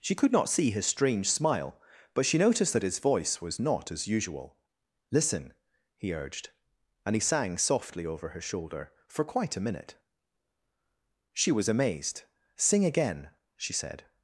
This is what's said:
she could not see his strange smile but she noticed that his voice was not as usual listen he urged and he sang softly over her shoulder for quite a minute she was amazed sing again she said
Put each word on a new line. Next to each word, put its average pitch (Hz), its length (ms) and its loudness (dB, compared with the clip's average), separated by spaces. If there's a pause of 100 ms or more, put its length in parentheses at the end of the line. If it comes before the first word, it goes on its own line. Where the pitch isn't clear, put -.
she - 140 0
could 269 160 4
not 214 180 4
see 143 220 4
his 101 160 0
strange 113 420 2
smile 113 500 0 (360)
but 135 100 2
she 160 140 2
noticed 214 340 4
that 104 120 2
his 90 120 -2
voice 113 420 2
was 85 220 -6
not 120 320 -2
as 80 160 -6
usual 90 480 -4 (560)
listen 98 400 0 (420)
he 92 200 -6
urged 69 340 -8 (580)
and 107 100 0
he 110 40 2
sang 107 380 0
softly - 480 -2
over 80 240 -6
her 87 100 -12
shoulder 80 540 -8 (160)
for 151 160 -2
quite 214 320 -4
a 98 80 -4
minute - 300 -8 (1400)
she - 180 0
was 104 160 2
amazed 110 540 -2 (340)
sing 202 300 2
again 104 460 0 (260)
she - 160 -8
said - 320 -8 (180)